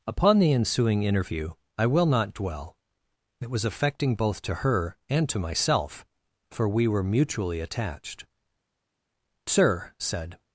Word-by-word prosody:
Upon 200 - +5
the 170 -6 +5
ensuing 115 -4 +2
interview 90 -6 -2 0.3
I 110 - +2
will 165 +8 +4
not 110 -8 +1
dwell; 80 -8 -8 0.6
it 125 0 -9
was 115 -3 -1
affecting 140 +2 -1
both 105 -4 -2
to - - -4
her 95 -11 0
and 150 0 +1
to - - 0
myself, 80 -4 0 0.4
for 115 - -2
we 115 +3 +2
were 105 -3 0
mutually 100 - 0
attached. 80 0 -7 1.2
"Sir," - - +3
said 85 +1 -4
110 Hz, 135 wpm, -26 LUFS, 95-130 Hz, 1.2 s, Upon